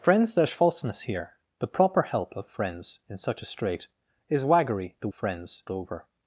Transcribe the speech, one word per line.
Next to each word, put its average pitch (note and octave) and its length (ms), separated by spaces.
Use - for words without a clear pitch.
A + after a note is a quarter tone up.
"Friends, A3 340
there's D#3+ 160
falseness - 520
here!" F2 320
The - 100
proper F#3+ 360
help - 300
of G2 120
friends F#2 540
in G2 80
such - 240
a - 40
strait - 420
Is C#3 160
waggery, B2 560
the A2 80
friends F2+ 580
over. F2+ 380